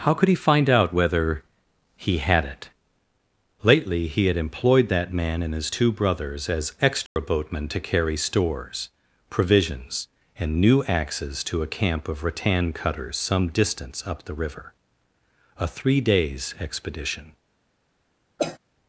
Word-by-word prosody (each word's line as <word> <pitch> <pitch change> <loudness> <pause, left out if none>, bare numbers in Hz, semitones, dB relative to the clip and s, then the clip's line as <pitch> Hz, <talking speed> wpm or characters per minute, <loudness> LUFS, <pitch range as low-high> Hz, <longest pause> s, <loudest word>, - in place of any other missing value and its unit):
How 150 +2 +3
could 190 +2 +4
he 185 - +6
find 150 -3 +4
out 110 -10 +5
whether... 80 -3 +1 0.5
He - - -2
had - - +3
it! - - -13 0.9
Lately 85 -1 +5
he 95 +5 +1
had 90 -1 +1
employed 120 +11 +3
that 90 -2 -1
man 85 -1 -2
and 80 -2 -4
his 80 0 -3
two 120 -1 +2
brothers 80 -9 -2
as 80 -3 -2
extra - - +1
boatmen 75 0 -4
to - - -4
carry 80 -2 0
stores, 80 0 -2 0.4
provisions, 90 -9 +1 0.3
and 80 0 -2
new 130 +7 +6
axes 70 -4 -3
to 85 -2 -2
a - - -6
camp 80 -8 -2
of 80 -1 -6
rattan 85 0 0
cutters - - -4
some 95 -2 +1
distance 105 +6 -1
up - - -8
the - - -8
river. 80 -2 -8 0.8
A - - -1
three 135 0 +1
days' 85 - +1
expedition. 75 +1 -6
85 Hz, 140 wpm, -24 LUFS, 80-100 Hz, 0.9 s, he